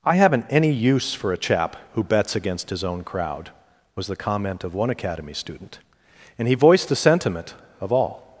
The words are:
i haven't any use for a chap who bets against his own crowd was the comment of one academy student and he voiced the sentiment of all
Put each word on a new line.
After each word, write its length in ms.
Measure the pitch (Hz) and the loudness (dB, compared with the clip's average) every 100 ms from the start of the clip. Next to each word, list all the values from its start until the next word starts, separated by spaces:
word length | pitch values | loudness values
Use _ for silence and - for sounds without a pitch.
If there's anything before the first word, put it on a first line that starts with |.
i 120 | 151 | 2
haven't 300 | 180 196 131 - | 4 6 4 2
any 220 | 143 160 | 2 4
use 420 | 131 120 135 - | 2 2 2 0
for 180 | - 104 | -4 -4
a 60 | 90 | -2
chap 380 | - 95 82 - - | 0 0 0 -6 -8
who 100 | - | -6
bets 320 | 101 107 101 | 2 2 2
against 340 | 110 95 90 - | -4 -4 -6 -6
his 140 | 92 | -6
own 200 | 92 90 | -6 -6
crowd 480 | 87 95 80 71 87 _ _ _ _ | -8 -6 -6 -8 -14 _ _ _ _
was 120 | - 95 | -12 -8
the 80 | |
comment 480 | 95 - 104 98 92 | -6 -2 -2 -4 -6
of 100 | 90 | -8
one 160 | 92 117 | -4 -4
academy 440 | 120 92 80 73 | -2 -6 -8 -10
student 460 | 73 - 73 95 - _ _ _ _ - - | -12 -12 -14 -18 -20 _ _ _ _ -20 -6
and 80 | 113 | -2
he 80 | |
voiced 340 | 127 147 180 - | 6 6 6 2
the 60 | |
sentiment 580 | 135 156 170 113 85 - - - _ | 2 4 4 0 -4 -10 -18 -20 _
of 120 | 101 | -2
all 360 | 127 104 - - - | 0 0 -6 -20 -20